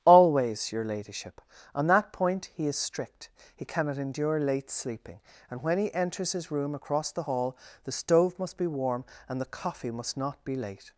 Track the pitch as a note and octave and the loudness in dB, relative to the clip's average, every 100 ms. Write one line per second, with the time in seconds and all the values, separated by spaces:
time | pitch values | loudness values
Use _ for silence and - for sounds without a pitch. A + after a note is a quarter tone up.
0 | - F3+ F3 C#3+ B2 G#2+ - A2+ A2 G#2+ | 12 10 10 4 0 -4 -6 -4 -4 -6
1 | G#2 - - - _ - - C#3+ D#3 G3 | -8 -12 -14 -18 _ -20 -8 -2 4 4
2 | - - F3+ F#3+ - - D3+ C#3+ - - | 2 0 0 0 -8 -4 -4 -2 -6 -6
3 | B2 _ - _ - _ C#3+ - D3+ C#3 | -10 _ -20 _ -20 _ -6 -2 -2 -2
4 | C3+ C3+ D3+ D#3 C#3 C3+ - - C3 A2 | -6 -2 -2 0 0 0 -4 -8 -8 -8
5 | - F2+ _ - - B2 D3 F3+ G#3 F3+ | -12 -16 _ -20 -12 -6 -2 0 0 -2
6 | F3+ F3 F#3 F3+ D#3+ D3 C#3+ C#3+ - D3 | -4 -4 -6 -6 -4 -4 -2 -6 -2 -2
7 | D3+ - D3 B2+ B2+ - - - - - | -2 -6 -4 -2 -2 -6 -20 -14 -10 -10
8 | - E3+ F3+ F3+ F#3 - F3 C#3+ C3 B2 | 2 4 4 -2 -10 -4 -4 -2 -2 -4
9 | C3 - - C3 B2+ - F3+ - B2 A#2 | -8 -20 -8 -6 -6 -6 -8 -6 -8 -8
10 | A#2 - C#3 - - C3 G#2 G2 - | -8 -6 -6 -6 -8 -6 -6 -10 -18